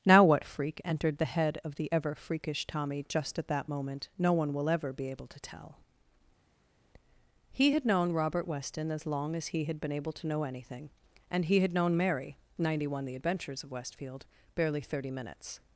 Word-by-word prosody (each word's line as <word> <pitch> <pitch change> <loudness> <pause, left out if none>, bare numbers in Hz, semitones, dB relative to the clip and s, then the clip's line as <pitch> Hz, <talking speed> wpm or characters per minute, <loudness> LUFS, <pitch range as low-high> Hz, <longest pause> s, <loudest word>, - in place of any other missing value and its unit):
Now 195 +1 +13
what 155 -6 +7
freak 150 +1 -5
entered 160 -3 0
the 160 - +3
head 160 -2 0
of 155 -3 -7
the 155 0 -4
ever 155 -2 +1
freakish 155 -3 -4
Tommy 145 -2 -3
just 155 -4 -2
at 165 - -4
that 145 0 -2
moment 140 -1 -5
no 175 0 +4
one 155 -4 +2
will 145 +2 -1
ever 155 -5 +1
be 135 0 -6
able 135 0 -9
to - - -17
tell. - - -14 1.7
He 280 +2 +5
had 290 -2 +1
known 180 -5 +4
Robert 165 +2 0
Weston 155 0 -4
as 155 +1 -6
long 150 +1 -2
as 165 -2 -3
he 160 -2 -1
had 155 0 -4
been 150 -1 -3
able 145 +2 -3
to 160 - -10
know 155 -1 0
anything, 130 +2 -9 0.4
and 180 -1 +1
he 195 +3 +6
had 190 -1 +2
known 175 -1 +3
Mary 170 -7 0 0.2
ninety 155 -3 0
one 140 -1 -4
THE 130 0 -7
ADVENTURES 145 -2 -3
OF 140 - -16
Westfield 130 +2 -9 0.3
barely 155 -3 +1
thirty 135 0 -5
minutes. 130 -3 -9
155 Hz, 200 wpm, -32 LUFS, 140-165 Hz, 1.7 s, Now